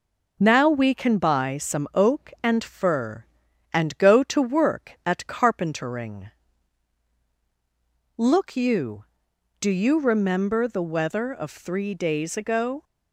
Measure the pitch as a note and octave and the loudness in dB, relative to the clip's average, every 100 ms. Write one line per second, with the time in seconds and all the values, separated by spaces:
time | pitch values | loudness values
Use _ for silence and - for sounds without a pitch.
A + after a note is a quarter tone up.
0 | _ _ _ _ G3+ B3 D4+ C#4+ C4 B3+ | _ _ _ _ 4 6 4 4 2 2
1 | B3 G#3 E3 C#3 C3 C#3 - D3+ C#3+ - | 0 2 2 0 -2 -6 -6 -4 -2 2
2 | G#3 D4 - - A#3 A3+ - - F#3 D3 | 2 2 -10 -4 0 0 -2 -4 -2 -2
3 | A2+ G#2+ - _ _ _ _ D#3+ D#3+ - | -6 -12 -18 _ _ _ _ -2 -2 4
4 | F#3+ A3+ C4+ D4 B3 D4+ G3+ - - - | 6 6 4 -2 0 2 0 -2 -12 -8
5 | F3 F3+ - - A#3+ - E3 C#3+ B2+ A#2+ | -4 -4 -6 0 0 0 -6 -6 -8 -8
6 | A2+ G2+ G2 _ _ _ _ _ _ _ | -8 -12 -16 _ _ _ _ _ _ _
7 | _ _ _ _ _ _ _ _ _ _ | _ _ _ _ _ _ _ _ _ _
8 | _ - A#3 F4 - B3+ B3 G#3+ B2 G#2 | _ -2 2 2 0 -4 0 0 -2 -10
9 | - _ _ _ _ _ G3+ F#3 A3+ D#4+ | -18 _ _ _ _ _ -4 0 0 2
10 | C4+ A3 G3 F#3 G3 A3 A#3+ G3+ E3+ D#3+ | 2 0 0 0 -2 -2 -2 -4 -4 -4
11 | D#3+ G3+ B3 C4+ D3+ - - F#3 G3+ F#3+ | -2 -4 -8 -10 -12 -12 -8 -6 -6 -4
12 | E3+ D3+ D#3+ - G#3+ A3+ A#3+ C#4 _ _ | -4 -2 -4 -8 -4 -4 -4 -8 _ _
13 | _ | _